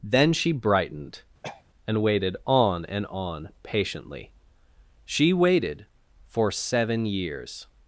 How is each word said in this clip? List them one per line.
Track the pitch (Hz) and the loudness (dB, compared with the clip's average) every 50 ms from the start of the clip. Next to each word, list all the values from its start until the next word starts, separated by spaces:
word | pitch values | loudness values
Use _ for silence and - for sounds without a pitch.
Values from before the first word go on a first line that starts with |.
| - | 0
Then | 107 110 131 147 160 165 | 2 4 4 6 4 4
she | - - 170 | 2 0 0
brightened, | 160 127 107 107 101 95 87 67 73 76 71 - - - _ _ _ _ - - - - _ _ _ _ _ | -2 0 2 4 4 4 2 0 -8 -12 -12 -14 -16 -20 _ _ _ _ -16 -16 -16 -16 _ _ _ _ _
and | - 110 107 107 | -2 0 2 2
waited | 107 104 101 95 92 90 - - | 2 2 2 0 -2 -4 -4 -2
on | - 135 131 117 101 90 85 82 | 2 4 4 4 4 2 -2 -6
and | - 98 101 101 | -6 -6 -6 -6
on | - - 95 95 90 82 76 78 - - _ - | -6 -6 -6 -6 -6 -6 -8 -10 -14 -16 _ -12
patiently. | - - 107 95 - - 73 - - 71 64 - - _ _ _ _ _ _ _ _ _ - - _ _ _ _ | -4 -2 -2 -2 -2 -6 -12 -12 -12 -14 -14 -16 -18 _ _ _ _ _ _ _ _ _ -20 -20 _ _ _ _
She | - - - 147 170 | -8 0 2 4 4
waited | 185 180 175 180 185 170 92 80 73 - - _ _ _ _ _ _ - - | 4 4 4 4 4 2 0 -2 -6 -10 -14 _ _ _ _ _ _ -20 -20
for | - - 113 110 101 | -6 -2 0 0 0
seven | - - - - - 120 117 110 113 113 113 | 0 -4 -4 0 0 0 2 2 0 0 0
years. | 107 98 95 90 80 73 67 62 - - - - _ _ _ _ | 0 -2 -2 -2 -4 -6 -8 -10 -12 -16 -18 -18 _ _ _ _